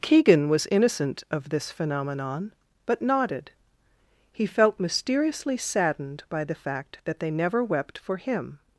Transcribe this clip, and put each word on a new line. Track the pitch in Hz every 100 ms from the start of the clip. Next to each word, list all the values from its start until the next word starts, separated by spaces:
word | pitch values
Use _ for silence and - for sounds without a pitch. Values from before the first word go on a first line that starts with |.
Keegan | - 311 302 160 147
was | 156 -
innocent | 196 240 - 139 - -
of | 156 139
this | 151 -
phenomenon, | - 156 143 139 139 135 139 208 _ _ _ -
but | 233
nodded. | 247 269 262 135 - _ _ _ _ _ _ _ _
He | - 220
felt | - 214 -
mysteriously | 175 - - 269 311 294 294 254
saddened | - 208 170 151 139 143 -
by | 160
the | 151
fact | 156 143 135 139 -
that | - 160
they | 160
never | 156 175 233
wept | 240 220 - -
for | - 185
him. | - 220 127 143 _